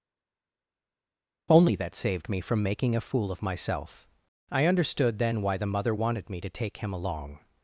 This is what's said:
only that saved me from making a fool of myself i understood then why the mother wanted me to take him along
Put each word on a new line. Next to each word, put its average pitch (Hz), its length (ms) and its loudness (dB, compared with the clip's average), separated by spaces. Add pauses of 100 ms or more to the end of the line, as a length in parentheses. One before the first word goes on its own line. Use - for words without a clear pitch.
(1500)
only 160 260 8
that 87 180 -6
saved 95 340 -2
me 95 120 -2
from 110 200 0
making 104 320 0
a 113 80 0
fool 104 300 -2
of 90 100 -6
myself 90 680 -4 (440)
i 143 160 2
understood 143 500 2
then 113 240 0
why 98 160 0
the 101 80 -2
mother 101 300 0
wanted 113 340 -2
me 90 120 -6
to 98 80 -6
take - 280 -6
him 101 160 -4
along 78 460 -6 (240)